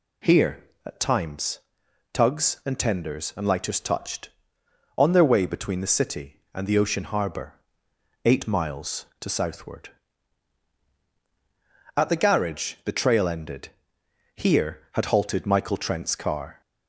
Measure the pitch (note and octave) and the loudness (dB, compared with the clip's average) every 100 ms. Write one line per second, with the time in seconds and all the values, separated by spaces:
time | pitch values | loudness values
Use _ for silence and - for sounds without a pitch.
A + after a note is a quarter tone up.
0 | _ _ - E3+ E2 C2+ _ _ - _ | _ _ 4 4 4 -4 _ _ -18 _
1 | - A#2+ E2 D2 - - _ _ _ _ | 0 0 -2 -6 -8 -8 _ _ _ _
2 | _ - A#2+ D3+ - - - C3+ A#2+ F#2 | _ 2 2 2 -4 -4 -6 -2 -2 -2
3 | D#2+ D2+ - - G2+ F#2 - G2+ - D#2+ | -4 -8 -10 -4 -2 0 -2 -6 -2 -4
4 | - - - _ _ _ _ _ _ - | -4 -14 -16 _ _ _ _ _ _ 2
5 | D3+ F3+ D3+ A2+ F2 F2+ - F#2 F#2 - | 4 6 6 4 2 -4 -4 -4 -2 0
6 | - - C#2+ _ _ F#2+ F#2+ G#2 G#2 - | 0 -4 -12 _ _ -8 0 2 2 -2
7 | F2 G#2 G2+ - C#2 _ _ _ _ _ | -4 -2 -2 -4 -10 _ _ _ _ _
8 | _ _ A#2 C3 - G2 D#2 C#2 C#2 - | _ _ 2 2 2 -2 -2 -6 -10 -12
9 | - _ - - F2 - - - - _ | -14 _ -10 -4 -4 -4 -16 -16 -18 _
10 | _ _ _ _ _ _ _ _ _ _ | _ _ _ _ _ _ _ _ _ _
11 | _ _ _ _ _ _ _ _ - - | _ _ _ _ _ _ _ _ -6 -2
12 | D3+ E3 G#3 D#3+ F2 D#2 - - - - | 0 2 2 2 0 -4 -10 -8 -6 0
13 | C3 A2+ F2+ E2 D#2 C#2 - _ _ _ | 2 4 2 -2 -8 -12 -14 _ _ _
14 | _ _ _ - G3+ C3+ D#2 - _ - | _ _ _ -2 2 4 2 -8 _ -4
15 | - G#2+ - F#2+ G2+ G2 - G2 - E2 | 2 2 2 -4 2 2 2 -4 -2 -4
16 | D#2 - F#2+ D2+ C#2 - _ _ | -4 -4 -2 -4 -6 -16 _ _